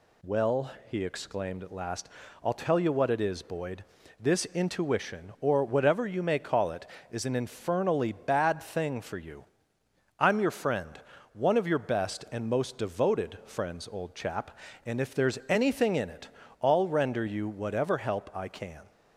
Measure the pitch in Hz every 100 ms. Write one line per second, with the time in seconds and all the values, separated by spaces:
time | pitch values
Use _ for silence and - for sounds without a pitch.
0 | _ _ 90 107 110 127 135 - - 110
1 | 92 - - 98 95 92 92 92 90 90
2 | - - - - 110 - - 170 170 135
3 | 127 113 101 90 - 87 90 95 - _
4 | - - 117 180 - 170 180 - 160 113
5 | - 85 90 - 139 143 127 139 135 180
6 | 226 185 175 147 - 120 92 82 - -
7 | - 113 131 127 117 - - 175 190 156
8 | 120 101 - 139 160 156 - 165 156 123
9 | - 95 80 71 - _ _ _ _ _
10 | _ _ 165 208 185 - 143 110 80 -
11 | - - - 104 147 226 175 156 113 110
12 | 95 - - 117 113 123 131 - 104 87
13 | 156 214 85 - - - 92 85 - 101
14 | 90 - 92 87 - - - - 117 117
15 | 131 - 131 - - 196 262 - 226 170
16 | 92 - - - - - 131 160 190 151
17 | 135 117 110 104 107 101 104 107 156 156
18 | 113 101 - 95 95 - 90 76 - _
19 | _